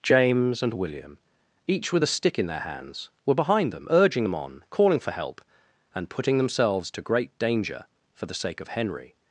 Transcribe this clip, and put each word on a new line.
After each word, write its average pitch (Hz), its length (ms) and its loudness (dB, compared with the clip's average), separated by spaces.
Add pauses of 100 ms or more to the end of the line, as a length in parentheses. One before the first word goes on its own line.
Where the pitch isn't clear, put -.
James 123 600 4
and 117 100 0
William, 73 460 -8 (480)
each 190 260 -2
with 170 100 4
a 147 80 2
stick - 280 0
in 101 80 0
their 80 140 -6
hands, 71 500 -12 (160)
were 139 80 4
behind 170 360 2
them, 71 200 -12
urging 165 340 4
them 98 140 0
on, 69 340 -10
calling 196 300 4
for - 120 -4
help, 78 300 -8 (540)
and 90 140 -6
putting 135 280 0
themselves 110 540 0
to - 100 -10
great 120 380 -2
danger 107 460 -2 (280)
for - 140 -10
the 82 80 -10
sake - 260 -6
of - 80 -12
Henry. 80 460 -6 (160)